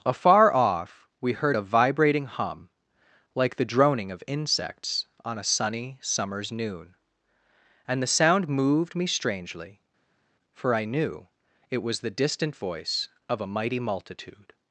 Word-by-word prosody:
Afar 185 +11 +7
off 130 - 0 0.2
we 125 -1 0
heard 145 -3 +1
a 105 - +1
vibrating 140 +8 +3
hum 130 - -7 0.7
like 130 -1 0
the 130 - +1
droning 120 -4 +3
of 90 - -13
insects 150 +1 -1 0.2
on 115 -1 -6
a 100 - -9
sunny 115 +6 -1
summer's 100 -1 -3
noon; 95 -6 -8 0.9
and 130 +1 -2
the 125 - -1
sound 170 +7 +5
moved 145 +5 +1
me 175 +1 -2
strangely, 95 - -4 0.7
for 125 - -1
I 110 -1 0
knew 145 +8 -4 0.4
it 120 -2 -3
was 115 -2 -2
the 115 - -5
distant 150 +3 -2
voice - - -3 0.2
of - - -2
a - - -5
mighty 110 +5 -3
multitude. 105 -7 -8
125 Hz, 145 wpm, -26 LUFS, 110-145 Hz, 0.9 s, Afar